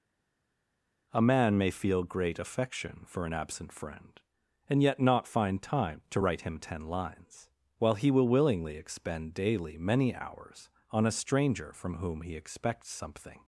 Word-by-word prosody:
A 115 - +2
man 120 -3 +6
may 95 -2 +4
feel 95 0 0
great 85 -2 -2
affection 130 +8 -5
for 90 - -6
an 80 - -5
absent 80 -1 -6
friend, - - -14 0.5
and 140 0 +4
yet 140 -1 +4
not 125 -2 +5
find 100 -4 0
time - - -2
to - - 0
write - - +1
him 80 - -7
ten 80 +1 -10
lines, 90 +4 -8 0.3
while 115 -1 +4
he 125 +8 +3
will 130 -2 +6
willingly 120 - +3
expend 80 +1 -8
daily 95 -6 -1
many 120 +7 +2
hours - - -13 0.2
on 110 0 +3
a 115 - +3
stranger 135 +1 +1
from 90 -2 -7
whom 85 -3 -5
he 85 -1 -9
expects 115 +9 -6
something. - - -12
100 Hz, 160 wpm, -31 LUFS, 85-120 Hz, 0.5 s, man